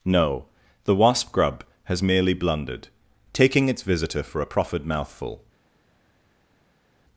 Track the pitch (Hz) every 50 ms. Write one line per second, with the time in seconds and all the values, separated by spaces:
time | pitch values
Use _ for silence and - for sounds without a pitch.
0 | _ 92 92 90 82 73 67 65 - _ _ _ _ _ _ _ _ - 101 95
1 | 110 120 - - - - - 95 82 73 - - - _ _ _ _ - 92 90
2 | 95 92 92 95 92 92 92 90 87 85 78 76 71 64 64 58 - - _ _
3 | _ _ _ _ _ _ - - 131 135 - 143 135 131 123 - - 95 92 82
4 | 80 - - 73 71 - - 76 73 - - 101 87 - - 82 71 82 78 76
5 | 71 - - - 67 58 55 - _ _ _ _ _ _ _ _ _ _ _ _
6 | _ _ _ _ _ _ _ _ _ _ _ _ _ _ _ _ _ _ _ _
7 | _ _ _